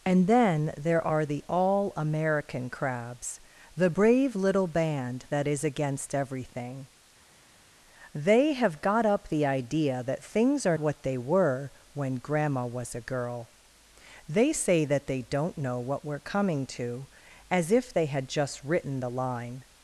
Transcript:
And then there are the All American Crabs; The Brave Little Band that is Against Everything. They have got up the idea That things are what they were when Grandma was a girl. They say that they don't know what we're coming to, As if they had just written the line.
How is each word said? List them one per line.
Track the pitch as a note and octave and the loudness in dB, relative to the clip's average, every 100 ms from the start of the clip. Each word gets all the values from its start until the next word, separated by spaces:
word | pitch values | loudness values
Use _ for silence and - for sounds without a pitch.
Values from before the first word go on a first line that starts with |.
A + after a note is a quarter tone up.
And | F#3+ F#3 F3+ | 4 4 6
then | A#3+ A3+ D#3 D#3 D3 | 6 6 2 -2 -2
there | D#3 E3 | 0 0
are | D#3+ D#3 | 2 0
the | D3+ C#3+ - | 0 -4 -2
All | E3+ F#3 G3 G3+ | 0 2 2 0
American | - D#3 D#3 D#3+ D3+ - B2+ B2+ | -2 -2 0 2 0 -2 -8 -8
Crabs; | - C#3 B2 A#2 B2 - - - - - - | -4 -4 -4 -8 -10 -12 -12 -18 -20 -14 0
The | F3+ | 0
Brave | D#3 A3 B3 C4+ | 4 6 6 4
Little | G3 G3 G3 F#3 | 2 2 2 0
Band | E3 D#3+ C#3+ B2 B2 - | 0 0 -2 -4 -8 -4
that | D3 D3 | -2 0
is | D3 | 0
Against | D#3 C3 C#3+ C#3 - | -2 -2 -4 -4 -4
Everything. | C#3 C3 C3 A#2+ B2+ B2 C3+ C3+ _ _ _ - - - - - - - - - | -4 -4 -6 -8 -10 -10 -12 -16 _ _ _ -20 -20 -20 -20 -20 -20 -20 -20 -12
They | D3+ D3+ A3+ D4+ | -2 4 6 6
have | C4 A3 D3+ | 2 0 0
got | G3 A3 | 0 2
up | A3 G3+ - | 2 0 0
the | D#3 | 0
idea | C#3+ C3+ A#2+ D3+ D3 B2+ | 2 0 -2 0 0 0
That | A#2+ C3 | -4 -6
things | - G#3+ B3 C#4+ | -4 2 2 2
are | G3 D#3+ | 0 0
what | D3+ - | 0 -2
they | C3+ C3 | -4 -4
were | B2 F#3 E3 B2+ C#3 - - | 2 2 4 0 -6 -14 -12
when | C#3+ C3+ C3 | -6 -4 -4
Grandma | - D3+ D3+ C3 B2 | -2 0 0 0 -4
was | A#2+ A#2+ | -6 -8
a | B2+ | -10
girl. | - C3 A#2+ A#2+ A#2 - _ _ _ - - - - | -6 -4 -4 -8 -12 -20 _ _ _ -20 -20 -20 -2
They | E3 C#4 | 2 2
say | D#4 - E3+ | 2 2 2
that | D3 C#3 - | 4 0 0
they | C3 | -6
don't | B2 C#3+ D3 - | -2 -2 -2 -4
know | C3 B2 | -4 -4
what | B2 C#3 | -4 -4
we're | D3+ C#3+ | -6 -8
coming | - G3+ G3+ D3 C3 | -4 0 0 0 -4
to, | - A#2+ A#2+ C3+ - - - - | -6 -6 -6 -12 -20 -20 -20 -2
As | F3+ D#3+ | -2 4
if | A#3+ - | 2 2
they | F3+ D#3 | -2 0
had | C#3+ C3 | -2 -2
just | D3+ C#3+ - | -2 -2 -4
written | C3+ E3+ C#3+ C3+ | -2 -2 0 -4
the | B2 | -4
line. | B2 B2+ A#2+ A#2+ C3 - - | -4 -4 -4 -8 -12 -16 -20